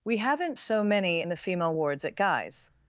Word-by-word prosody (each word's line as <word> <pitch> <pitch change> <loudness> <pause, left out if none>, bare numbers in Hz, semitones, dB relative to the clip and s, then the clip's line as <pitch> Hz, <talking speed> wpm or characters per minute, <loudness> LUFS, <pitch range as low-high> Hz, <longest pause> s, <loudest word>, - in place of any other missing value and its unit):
We 230 +1 0
haven't 285 +5 0
so 215 -2 +2
many 190 -5 +2
in 170 - -3
the 175 - -3
female 170 -2 -1
wards 145 -3 -1
at - - -5
Guy's. 200 -1 -1
200 Hz, 210 wpm, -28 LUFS, 165-220 Hz, -, so